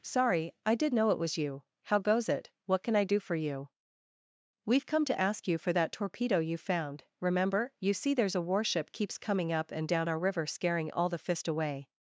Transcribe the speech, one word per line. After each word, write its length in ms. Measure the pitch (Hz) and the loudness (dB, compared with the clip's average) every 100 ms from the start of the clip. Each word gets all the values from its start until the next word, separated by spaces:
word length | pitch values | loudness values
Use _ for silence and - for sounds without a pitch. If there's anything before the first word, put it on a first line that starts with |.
"Sorry 520 | - 254 254 175 170 _ | -2 0 2 2 -2 _
I 100 | 214 | 0
did 180 | 226 302 | 2 2
know 180 | 240 220 | 4 4
it 80 | 180 | 2
was 180 | 165 - | 0 0
you! 260 | 147 139 _ _ | -2 -4 _ _
How 160 | - 208 | 0 0
goes 280 | 202 226 214 | 2 0 2
it? 240 | 143 - _ | -2 -4 _
What 180 | - 185 | -2 0
can 120 | - | 2
I 80 | 214 | 2
do 160 | 196 202 | 4 0
for 160 | - | 0
you?" 340 | 165 151 139 139 _ _ _ _ _ _ _ _ _ | -2 -2 -4 -8 _ _ _ _ _ _ _ _ _
"We've 200 | - 262 | 0 0
come 200 | - 311 | 2 0
to 140 | 294 - | 0 0
ask 280 | 190 214 - | 0 -2 -2
you 100 | 165 | 0
for 160 | - | 2
that 180 | 170 165 | 2 0
torpedo 480 | - 202 - 240 180 | -2 -8 -4 0 0
you 180 | 160 165 | 0 -4
found, 460 | - 175 147 143 _ _ | -2 -2 -2 -8 _ _
remember? 540 | 180 180 190 196 247 _ | 0 2 2 0 -2 _
You 140 | 190 | -2
see, 200 | 196 277 | 0 0
there's 220 | 269 202 | 2 2
a 60 | 180 | 0
warship 500 | 170 190 220 - - | 0 -2 0 -2 -4
keeps 260 | - 208 - | -4 -6 -4
coming 340 | - 196 165 | -2 -2 0
up 200 | 160 160 | -2 -2
and 160 | 156 156 | -6 -2
down 200 | 170 165 | 0 0
our 120 | 160 | 0
river 260 | 185 185 | 0 -2
scaring 460 | 151 - 175 170 156 | -4 -2 -2 0 -2
all 180 | - 175 | -2 -2
the 80 | 165 | -2
fist 300 | - 175 - | -4 -4 -2
away. 400 | 156 156 139 139 _ | -2 -2 -4 -10 _